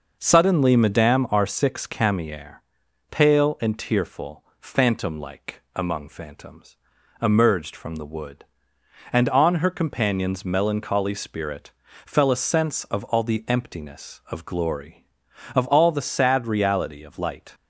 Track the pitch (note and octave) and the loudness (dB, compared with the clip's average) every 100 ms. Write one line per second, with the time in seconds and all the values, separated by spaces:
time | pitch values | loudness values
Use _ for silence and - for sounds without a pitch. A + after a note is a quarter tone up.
0 | _ _ - E3 F#3 E3+ C3 B2 A2 G#2+ | _ _ 4 4 6 4 4 6 4 4
1 | A2+ C3 B2+ G#2 G2+ - C3+ - - - | 4 2 2 0 0 0 -2 -2 -14 -2
2 | A2 F#2+ D#2+ D2+ D2 - _ _ _ _ | 0 0 -4 -10 -14 -20 _ _ _ _
3 | _ - D3+ D3 D3 D3 A2+ A2 - G#2 | _ 2 4 6 2 0 -4 -4 -2 -2
4 | E2+ - D2 D2+ _ _ - - B2+ A2+ | -2 -8 -12 -12 _ _ -6 0 0 0
5 | F2+ D#2 C#2+ C#2 - - _ - F2+ D#2 | -4 -6 -10 -12 -16 -16 _ -6 -4 -4
6 | D2 - D#2 D2+ - D#2+ - _ _ _ | -8 -14 -14 -14 -18 -20 -20 _ _ _
7 | _ _ G#2+ G#2+ A#2 F#2+ D#2 - E2+ D#2+ | _ _ 2 4 4 2 -4 -12 -10 -8
8 | D2 D#2 D2 C#2+ - _ _ _ _ - | -8 -8 -10 -14 -20 _ _ _ _ -20
9 | - B2 B2+ C3 D#3+ F3 F3+ - E3 - | -2 0 2 2 2 2 -2 -2 -4 0
10 | G#2 F#2+ F#2 F#2 F#2+ F#2 G#2 G#2+ - G2+ | -2 0 -2 -4 -2 0 0 -2 -2 -2
11 | G2+ G2+ - D#2+ D#2 D2 - _ _ - | -2 -6 -10 -8 -8 -8 -14 _ _ -20
12 | - - C#3 B2+ - D#3+ D#3+ - - G#2+ | -2 2 2 0 0 0 -2 -6 -6 -6
13 | A2+ A#2 A2+ A2 - B2 B2 E2+ D2+ C#2+ | -2 -2 0 -4 0 -2 -2 -12 -12 -16
14 | - - - E2+ - F2 E2 C#2+ C#2+ - | -20 -20 -10 -10 -6 -4 -2 -4 -10 -20
15 | _ _ _ - - C3+ B2+ D3 E3+ D3 | _ _ _ -20 -2 -2 4 4 4 0
16 | - - B2+ C3 A#2 G#2+ G2 G2 D2+ D2 | -6 0 2 2 0 0 2 0 -2 -8
17 | D2 - F2 C#2 - - | -14 -6 -6 -6 -16 -20